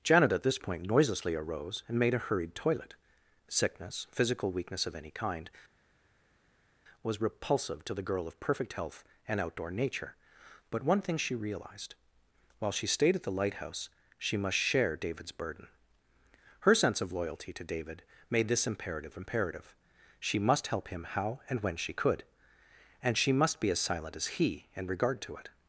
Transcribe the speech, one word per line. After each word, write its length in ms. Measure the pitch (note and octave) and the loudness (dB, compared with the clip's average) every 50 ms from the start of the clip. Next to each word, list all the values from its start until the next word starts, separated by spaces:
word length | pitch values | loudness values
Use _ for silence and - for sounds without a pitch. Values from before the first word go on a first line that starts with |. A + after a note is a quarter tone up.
| _ | _
Janet 280 | - D#3+ F3 D#3 G#2+ | 8 8 8 8 6
at 120 | F#2+ E2+ - | 4 2 2
this 140 | C3 C3 | 0 0
point 320 | - - - F2+ D#2+ E2+ | 0 -4 -4 -4 -4 -2
noiselessly 480 | F#2+ A2 C3+ D#3 B2 G2 - - F2+ E2 | 4 6 6 6 6 2 -2 -2 -2 -2
arose 480 | D#2 D#2 D#2+ D#2+ D2 D2 F2 A2 - - | -2 -2 -4 -4 -4 -4 -6 -8 -10 -6
and 120 | - A#2+ A#2+ | -2 0 2
made 140 | A#2+ A#2+ B2 | 2 4 2
a 100 | A#2 - | 0 0
hurried 320 | - A2 F#2 E2+ E2+ - | 0 0 0 0 -4 -8
toilet. 400 | - - D#3+ D#3+ - - - - _ _ _ _ _ _ _ _ _ _ | -2 0 0 0 0 -4 -12 -18 _ _ _ _ _ _ _ _ _ _
Sickness, 600 | - - - A2 F#2+ - - F2 F#2 - - - - | -4 0 0 0 0 0 -4 -12 -10 -10 -10 -12 -8
physical 400 | - - B2 A#2 B2 - - G2 | 0 0 2 2 2 0 -2 -2
weakness 340 | F2+ F2+ F2 - F#2+ F#2 - | -2 -2 -4 -4 -4 -4 -4
of 100 | F2+ D#2+ | -4 -6
any 140 | D#2 D2+ D#2 | -8 -12 -12
kind, 400 | _ - A#2 G2+ F2 E2 D2+ - - - - _ _ _ _ _ _ _ _ _ _ _ _ _ _ _ _ _ _ _ _ _ _ _ _ - - _ | _ -4 -4 -4 -4 -4 -8 -12 -16 -20 -20 _ _ _ _ _ _ _ _ _ _ _ _ _ _ _ _ _ _ _ _ _ _ _ _ -20 -20 _
was 180 | - A2 G#2+ G2+ | -4 -4 -2 0
repulsive 640 | A2 G#2 - _ - - C#3+ C3 - - D#2+ D#2 - | 0 -2 -2 _ 0 0 0 0 2 -4 -8 -8 -6
to 100 | - G#2+ | -6 -6
the 80 | G2 | -4
girl 240 | F#2 F#2+ G2 F#2 E2+ | -2 -2 -2 -2 -2
of 120 | E2 - _ | -6 -8 _
perfect 340 | - - C#3 - C3 - | 0 0 0 0 -2 -6
health 300 | - - F2 D2+ - - - _ _ _ _ | -4 -6 -6 -6 -8 -14 -20 _ _ _ _
and 140 | - A2 G2+ | -4 -2 -2
outdoor 280 | F2+ E2 - - E2+ E2+ | -2 -2 -4 -6 -6 -4
nature; 460 | F2+ G#2 C3+ C3+ - - - - - _ _ _ - - - - - - _ _ | -2 -2 -2 -2 -2 -6 -10 -10 -14 _ _ _ -20 -20 -20 -20 -20 -20 _ _
but 140 | - A2+ B2+ | -6 -2 2
one 180 | D3 F#3 G3+ | 2 2 2
thing 160 | - - E3 | 2 -2 -2
she 160 | D#3 - - C3 | -2 -2 -2 -2
realized. 600 | A2+ G#2 G#2 G2+ F2+ - - - - - - - _ _ _ _ _ _ _ _ _ _ _ _ _ | -2 -2 -4 -4 -6 -8 -12 -14 -14 -14 -14 -16 _ _ _ _ _ _ _ _ _ _ _ _ _
While 120 | G#2+ G#2 | -2 -2
she 140 | - - - | -2 -2 -2
stayed 300 | - - - D3 E3 F#3 | -2 2 6 6 6 6
at 80 | F#3 - | 4 -2
the 80 | - | -2
lighthouse 580 | F#2+ F#2+ G2+ G2+ - - D#2 D2 - - - - _ _ _ _ _ _ | 0 2 0 0 0 -4 -10 -8 -8 -10 -10 -12 _ _ _ _ _ _
she 180 | - - - | -4 -2 0
must 220 | G2+ G2 F#2+ F#2 - | 0 0 0 0 0
share 360 | - - - C3+ A#2+ F2+ | 0 2 4 4 4 2
David's 380 | D#2 D2+ - E2+ D#2+ - - - | 0 -2 -4 -4 -4 -6 -10 -14
burden. 380 | - - E2+ D#2+ D#2+ - - - _ _ _ _ _ _ _ _ _ _ _ _ - _ _ - - _ | -10 -8 -8 -8 -8 -10 -16 -20 _ _ _ _ _ _ _ _ _ _ _ _ -20 _ _ -20 -20 _
Her 140 | - F#3+ A3+ | 6 6 8
sense 260 | G#3+ - C3 G#2 - | 8 6 4 4 2
of 120 | G#2+ F2+ | -4 -2
loyalty 400 | F#2 F2+ E2+ D#2 D2 - - - | -2 -2 -2 -2 -4 -8 -10 -12
to 100 | E2+ - | -10 -10
David 400 | F2+ E2 F2 E2 D#2 D#2+ D#2+ E2 - _ - - - _ | -6 -4 -4 -4 -4 -6 -10 -12 -14 _ -20 -20 -6 _
made 200 | A#2+ A#2 A2+ G#2+ | 2 2 4 4
this 180 | A#2+ A2+ - | 2 2 2
imperative 500 | A#2+ G#2+ - - G2 E2 D#2 D2+ D#2 - | 0 -2 -2 -4 -4 -4 -4 -6 -8 -10
imperative. 560 | F2+ F#2+ - - A#2 G2 E2+ - - - - - _ _ _ _ _ - - - _ | -10 -8 -4 -2 0 0 0 -4 -8 -14 -16 -20 _ _ _ _ _ -20 -20 -18 _
She 180 | - - - | -4 -2 0
must 300 | G#2+ G2+ A2+ C#3 - - | 2 4 4 4 4 2
help 220 | - - G2 - - | -2 -2 -2 -2 -6
him 160 | F#2+ E2+ E2+ | -8 -8 -8
how 340 | - - G2+ G2 G#2+ B2+ - - - | -4 -2 -2 -2 -2 -4 -6 -6 -4
and 140 | C3 A2 | -4 0
when 140 | G2+ F#2+ E2+ | 0 -2 -2
she 160 | - - - | -2 -6 -6
could; 320 | - - - C#3 F#2 - - _ _ _ _ _ _ _ - - - - - - - _ | -6 0 0 0 0 0 -6 _ _ _ _ _ _ _ -20 -20 -20 -20 -20 -20 -20 _
and 160 | - B2 A2+ | -2 0 2
she 140 | - - C#3 | 2 4 4
must 300 | C3 C3+ D3+ D#3+ - - | 4 4 4 2 2 0
be 100 | - G2+ | 0 0
as 80 | F2 - | 2 0
silent 380 | - - F#2 D#2+ D#2 D#2 D#2 | 0 -2 -2 -4 -4 -8 -6
as 180 | D#2+ - - - | -6 -6 -6 0
he 320 | - E3+ A#2+ D#2+ D2 - _ _ | 2 2 2 2 -4 -12 _ _
in 120 | F#2+ F#2+ | -6 -4
regard 340 | F2+ F#2+ F2+ B2+ B2 C3+ - | -4 0 0 0 0 0 -2
to 160 | - - - | -6 -10 -10
it. 140 | - - - _ _ _ | -12 -12 -18 _ _ _